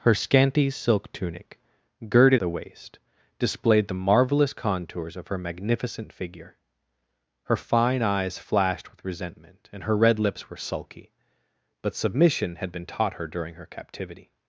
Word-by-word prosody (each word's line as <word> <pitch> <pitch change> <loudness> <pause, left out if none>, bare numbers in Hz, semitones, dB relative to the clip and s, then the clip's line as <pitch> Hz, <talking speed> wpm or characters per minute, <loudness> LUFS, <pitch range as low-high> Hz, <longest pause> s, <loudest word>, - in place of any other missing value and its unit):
Her 115 -2 +5
scanty 135 +4 +4
silk 115 -6 0
tunic, 85 -2 -9 0.5
girded 130 +3 +7
the 90 - -2
waist, 85 - -10 0.4
displayed 110 -3 +2
the 95 - -4
marvelous 125 +10 +3
contours 90 -6 -4
of 90 - -12
her 95 - -3
magnificent 105 +6 -4
figure. 85 -2 -11 0.9
Her - - +1
fine 120 +2 +1
eyes 100 -4 0
flashed 95 -3 -1
with - - -30
resentment 90 +1 -10
and 100 -1 -13
her 110 0 0
red 115 +1 +5
lips 105 -2 -2
were - - -12
sulky, - - -8 0.7
but - - -3
submission 140 - +2
had 95 -1 -6
been 85 0 -9
taught 110 -3 -2
her 80 - -6
during 85 0 -7
her 90 -2 -14
captivity. - - -12
100 Hz, 150 wpm, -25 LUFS, 90-120 Hz, 0.9 s, girded